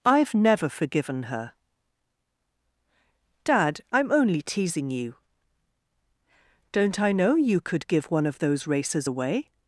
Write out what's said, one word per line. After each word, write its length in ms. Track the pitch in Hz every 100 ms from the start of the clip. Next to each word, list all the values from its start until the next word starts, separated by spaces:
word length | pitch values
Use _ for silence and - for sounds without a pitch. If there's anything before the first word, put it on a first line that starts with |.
I've 300 | 247 285 302
never 360 | 214 220 214 151
forgiven 540 | - 143 156 143 131
her.... 300 | 120 120 117 _ _ _ _ _ _ _ _ _ _ _ _ _ _ _ _ _ _ _
Dad, 380 | - 247 151 151 _
I'm 200 | 247 277
only 300 | 294 240 160
teasing 480 | - 202 185 165 139
you. 240 | 127 120 - _ _ _ _ _ _ _ _ _ _ _ _ _ _ _
Don't 280 | 208 202 196
I 120 | 208
know 240 | 196 185
you 240 | 320 269 185
could 280 | - 170 -
give 220 | 160 -
one 160 | 160
of 140 | 151 139
those 280 | 147 143 151
racers 420 | 143 139 160 135
away? 440 | 127 127 220 - _